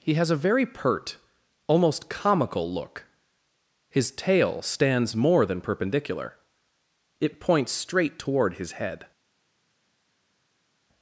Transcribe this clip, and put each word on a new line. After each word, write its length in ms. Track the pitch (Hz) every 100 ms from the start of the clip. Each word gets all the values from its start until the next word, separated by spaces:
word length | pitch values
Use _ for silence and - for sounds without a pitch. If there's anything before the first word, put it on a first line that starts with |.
He 140 | -
has 160 | 151 165
a 40 |
very 300 | 156 180 247
pert, 520 | 240 - 131 95 - - _ _ _ _ -
almost 420 | 165 170 - -
comical 640 | - 202 190 120 95 85
look. 360 | 90 73 - - _ _ _ _ _ _ _ _
His 220 | 139 120
tail 540 | - - 190 101 82
stands 520 | - - 139 127 117
more 300 | 113 143 175
than 160 | 98 90
perpendicular: 760 | 98 101 95 135 - 82 60 - _ _ _ _ _ _ _ _
it 200 | 156 -
points 320 | - 165 120
straight 460 | - - 185 156 -
toward 380 | - 135 104
his 160 | 80 87
head. 320 | - 104 85 - _ _ _ _ _ _ _ _ _ _ _ _ _ _ _ _ _ _ _